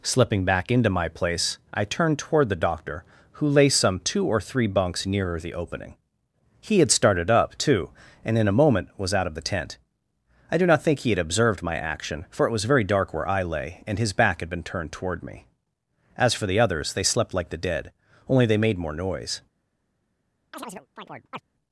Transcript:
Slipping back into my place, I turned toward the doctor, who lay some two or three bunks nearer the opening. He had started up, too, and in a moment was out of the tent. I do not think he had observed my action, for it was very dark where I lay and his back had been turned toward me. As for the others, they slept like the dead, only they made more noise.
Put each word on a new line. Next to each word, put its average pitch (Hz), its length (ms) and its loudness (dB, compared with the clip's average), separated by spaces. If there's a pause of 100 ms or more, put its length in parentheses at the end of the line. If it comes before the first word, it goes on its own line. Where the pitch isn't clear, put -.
Slipping 110 420 2
back 92 260 2
into 120 180 4
my 87 180 0
place, 85 520 -4 (140)
I 107 120 -2
turned 160 320 0
toward 147 320 0
the 95 60 0
doctor, 80 480 -4 (300)
who 147 140 -4
lay 143 220 6
some 98 300 2
two 196 260 -2
or 110 160 0
three 123 240 -2
bunks 95 400 -2
nearer 95 340 -2
the 85 140 -10
opening. 76 420 -10 (640)
He 214 200 2
had 139 120 4
started 92 380 2
up, 110 280 4
too, 107 320 0 (360)
and 113 120 0
in 107 100 4
a 101 100 2
moment 127 400 4
was 95 160 -4
out 92 140 0
of 78 80 -8
the 80 60 -10
tent. 80 360 -6 (720)
I - 80 -2
do 180 80 2
not 160 180 4
think 147 160 2
he 127 120 0
had 92 80 2
observed 90 420 0
my 85 140 -4
action, 76 560 -8
for 147 160 0
it 107 40 -2
was 107 140 -2
very 127 180 4
dark 98 300 0
where 78 140 -4
I 95 160 0
lay 80 440 -8
and 101 120 -4
his 110 140 -2
back 104 280 2
had 82 80 -10
been 85 140 -6
turned 82 280 -8
toward 90 320 -8
me. 50 220 -16 (720)
As 120 160 2
for - 120 -4
the 95 140 2
others, 87 340 0
they 98 100 -4
slept 107 300 0
like 90 160 -4
the 85 80 -8
dead, 82 340 -6 (360)
only 127 180 4
they 107 120 2
made 107 200 2
more 82 160 -6
noise. 78 480 -6 (2250)